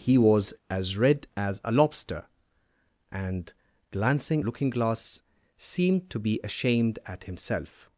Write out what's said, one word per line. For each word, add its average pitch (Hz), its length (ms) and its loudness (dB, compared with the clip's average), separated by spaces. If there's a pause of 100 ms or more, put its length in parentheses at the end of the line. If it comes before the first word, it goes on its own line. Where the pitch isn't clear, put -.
He 127 140 4
was 107 340 6 (160)
as 95 300 -2
red 139 300 2 (100)
as 98 260 -2
a 113 80 -4
lobster, 131 540 0 (840)
and, 92 420 -6 (380)
glancing 143 520 0
looking 127 260 -4
glass, 113 540 -2 (340)
seemed 180 540 0
to - 80 -6
be 107 260 0
ashamed 117 600 0
at 92 180 -12
himself. - 720 -6